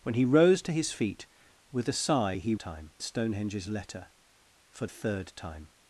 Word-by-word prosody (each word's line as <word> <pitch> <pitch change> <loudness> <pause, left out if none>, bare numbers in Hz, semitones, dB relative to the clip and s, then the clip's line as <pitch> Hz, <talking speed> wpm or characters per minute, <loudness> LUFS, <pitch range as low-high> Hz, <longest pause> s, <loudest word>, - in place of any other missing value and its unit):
When 120 - -3
he 130 +2 +4
rose 165 +7 +7
to - - -4
his 160 -1 0
feet, 110 -8 -4 0.4
with 125 0 -3
a 140 - +1
sigh 125 - +1
he 110 +4 -1
time 80 -4 -13
Stonehenge's 105 -4 -4
letter 105 -2 -8 0.6
for - - -7
third 100 -4 -6
time. 80 -2 -13
110 Hz, 165 wpm, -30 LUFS, 95-130 Hz, 0.6 s, rose